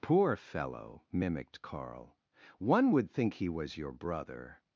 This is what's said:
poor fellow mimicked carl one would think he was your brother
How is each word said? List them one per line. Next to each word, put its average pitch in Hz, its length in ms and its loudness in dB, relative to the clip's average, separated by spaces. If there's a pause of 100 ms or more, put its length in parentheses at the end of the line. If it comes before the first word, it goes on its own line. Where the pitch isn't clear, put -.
poor 170 340 4
fellow 62 760 -8
mimicked 87 500 -2
carl 62 560 -12 (420)
one 208 340 4
would 123 200 4
think 113 240 2
he 90 140 -2
was 80 280 -6
your 73 160 -6
brother 65 680 -8 (140)